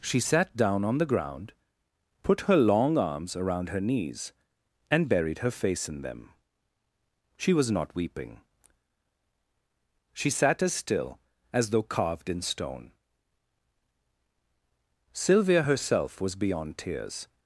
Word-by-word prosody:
She 130 - 0
sat 155 +2 +2
down 100 -4 +2
on 110 +6 0
the 170 - +2
ground, 70 - -3 0.7
put 195 +1 +3
her 195 -3 +5
long 130 +9 +5
arms 80 +5 -2
around 90 -1 -3
her 100 - -3
knees, 125 +7 -3 0.6
and 155 +2 +3
buried 80 -8 0
her 125 0 -1
face 95 -6 -2
in 75 -3 -10
them. 65 -2 -12 1.1
She 185 - +2
was 140 -9 +3
not 100 - -2
weeping. 85 -1 -7 1.7
She 145 - -1
sat 140 +4 +3
as 180 -1 +2
still - - -3 0.3
as 120 -3 +2
though 110 0 +2
carved 85 -5 -3
in 90 -1 -4
stone. 65 -8 -5 2.2
Sylvia 185 -3 +5
herself 145 -9 0
was 95 -1 -3
beyond 90 -6 -4
tears. - - -8
105 Hz, 125 wpm, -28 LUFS, 90-145 Hz, 2.2 s, her